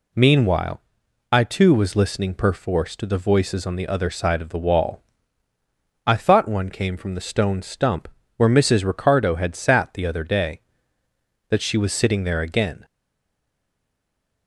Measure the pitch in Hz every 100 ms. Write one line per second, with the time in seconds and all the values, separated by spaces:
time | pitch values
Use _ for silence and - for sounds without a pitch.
0 | _ - 131 143 104 85 85 - _ _
1 | _ _ _ 120 117 - 190 120 98 104
2 | 98 - 95 92 101 92 - 87 78 -
3 | 101 98 95 101 92 95 92 90 92 95
4 | 87 - 87 85 82 85 87 85 - -
5 | _ _ _ _ _ _ _ _ _ _
6 | - 113 - 202 110 104 92 - 95 92
7 | 98 90 - - 101 95 - - 131 85
8 | - _ _ - 113 127 - 113 95 -
9 | 139 139 101 85 90 - - 127 82 -
10 | 87 82 80 101 82 80 _ _ _ _
11 | _ _ _ _ _ 110 - 110 101 -
12 | 117 101 90 82 80 117 101 60 - _
13 | _ _ _ _ _ _ _ _ _ _
14 | _ _ _ _